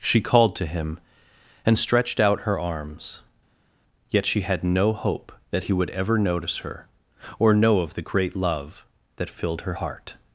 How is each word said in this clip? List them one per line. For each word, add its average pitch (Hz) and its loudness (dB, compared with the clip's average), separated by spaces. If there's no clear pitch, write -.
She - 2
called 113 4
to - -4
him 78 -4
and 113 4
stretched - 0
out 104 2
her 101 0
arms, 80 -6
yet 101 2
she - 0
had 90 -2
no 92 2
hope - -4
that 92 -2
he 101 -2
would 90 0
ever 95 -2
notice 87 -2
her - -12
or 110 6
know 107 4
of 82 -6
the - -6
great 92 -2
love 78 -4
that 87 -4
filled 82 -6
her 90 -4
heart. - -8